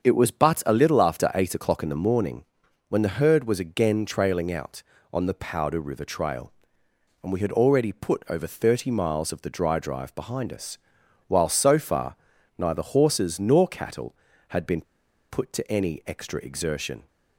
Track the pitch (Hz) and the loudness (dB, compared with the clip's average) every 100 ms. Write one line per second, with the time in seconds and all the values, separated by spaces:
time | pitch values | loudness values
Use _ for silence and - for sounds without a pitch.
0 | 127 120 120 _ 151 165 - 110 160 139 | 4 4 2 _ 4 4 0 4 4 4
1 | 85 - 80 90 95 85 - 82 78 73 | 4 2 -2 0 -2 -2 -2 -2 -2 -2
2 | 101 120 87 60 - _ _ _ _ 104 | 0 0 -2 -8 -16 _ _ _ _ -2
3 | 107 95 147 156 117 95 85 - 110 107 | -2 2 4 4 2 -4 -2 0 2 2
4 | 104 - 98 87 85 82 - - _ _ | -2 0 0 0 -2 -6 -8 -18 _ _
5 | _ 87 90 92 - 85 76 82 71 67 | _ -2 -2 -4 -6 -4 -2 -2 -6 -10
6 | 71 - 78 62 64 _ _ _ _ _ | -10 -4 -4 -4 -12 _ _ _ _ _
7 | _ _ 92 92 101 - 127 139 110 - | _ _ -6 -4 0 4 4 4 0 -6
8 | - - - 82 80 - 113 120 131 113 | -4 -4 -2 -6 -6 0 2 2 0 -2
9 | 82 78 78 78 - - 82 80 76 65 | 0 -2 -4 -6 -10 -2 0 0 -2 -8
10 | 65 - 90 127 110 - - - _ _ | -8 -12 -8 -8 -8 -10 -14 -16 _ _
11 | _ _ _ 92 82 - 139 151 - 73 | _ _ _ 2 4 4 4 4 2 -4
12 | 64 - _ _ _ - 87 82 - 135 | -4 -12 _ _ _ -4 -2 -2 0 4
13 | 151 - 90 82 101 151 185 - - - | 4 2 -2 -2 4 4 4 -2 -10 -8
14 | 60 _ _ _ _ 90 80 85 - _ | -12 _ _ _ _ -4 -2 -4 -4 _
15 | _ _ _ - - - - 104 92 76 | _ _ _ -6 -4 -6 -4 -2 -2 -6
16 | - 90 - - 64 67 82 73 - 65 | -10 -12 -8 -8 -8 -6 -4 -4 -6 -10
17 | _ _ _ | _ _ _